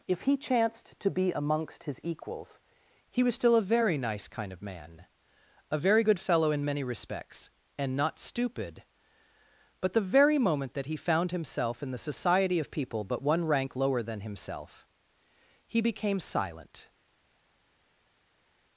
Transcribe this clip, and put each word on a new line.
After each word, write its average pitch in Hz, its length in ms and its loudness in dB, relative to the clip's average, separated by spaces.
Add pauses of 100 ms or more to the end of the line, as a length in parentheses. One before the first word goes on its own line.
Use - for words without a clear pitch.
If 180 160 0
he 277 120 4
chanced 233 640 0
to 190 120 2
be 185 200 2
amongst 151 520 -2
his - 200 -6
equals, 101 560 -8 (500)
he 254 120 0
was 247 120 2
still 233 200 4
a 226 80 6
very 202 360 2
nice 113 300 -4
kind 101 240 -6
of 87 100 -12
man, 85 440 -10 (640)
a 151 80 0
very 196 260 4
good 202 180 4
fellow 160 320 4
in 147 120 0
many 143 200 0
respects, - 640 -8 (260)
and 131 200 -2
not 143 220 0
stupid, 104 680 -6 (960)
but 185 140 0
the 202 160 2
very 285 280 6
moment 151 360 0
that 135 120 -4
he 156 100 -4
found 170 360 0
himself 143 500 -4
in 131 80 -4
the 127 80 -6
society 180 640 2
of 143 100 -6
people 117 340 -4
but 98 180 -4
one 160 240 2
rank 135 300 0
lower 131 280 0
than 104 180 -6
himself, 95 680 -8 (800)
he 226 140 0
became 202 380 0
silent. 87 680 -6 (1900)